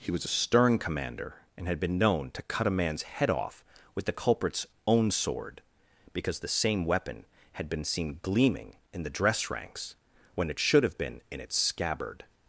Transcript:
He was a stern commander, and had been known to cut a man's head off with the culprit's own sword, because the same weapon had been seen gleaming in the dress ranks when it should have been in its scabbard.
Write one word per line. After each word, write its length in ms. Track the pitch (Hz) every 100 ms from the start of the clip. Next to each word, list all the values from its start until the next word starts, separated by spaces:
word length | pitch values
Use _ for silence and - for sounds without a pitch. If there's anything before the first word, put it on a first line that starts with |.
He 80 | -
was 160 | 85
a 40 | -
stern 500 | - - 117 123 113
commander, 640 | - 76 64 60 - - _ -
and 100 | 90
had 100 | 82
been 200 | 87 90
known 320 | 110 82 69
to 120 | -
cut 220 | - - 110
a 40 |
man's 320 | 92 85 78
head 280 | - - 139
off 360 | 73 50 - _ - -
with 120 | - -
the 80 |
culprit's 520 | - - 113 92 - - _ -
own 240 | 117 110
sword, 480 | - - 62 55 - _ _ _ _ -
because 260 | 92 92 85
the 80 | 87
same 380 | - 110 104 82
weapon 400 | 90 - 57 - _ _
had 160 | - 78
been 160 | 80
seen 340 | 76 - 80 71
gleaming 540 | 95 101 131 57 53 - _
in 100 | 90
the 60 | 76
dress 400 | - 101 113 -
ranks 460 | - - - - - _ _ _ -
when 140 | 82
it 80 | 73
should 260 | - 151
have 120 | 123 -
been 240 | 67 62 _
in 120 | -
its 160 | - -
scabbard. 680 | - - 85 78 58 - - _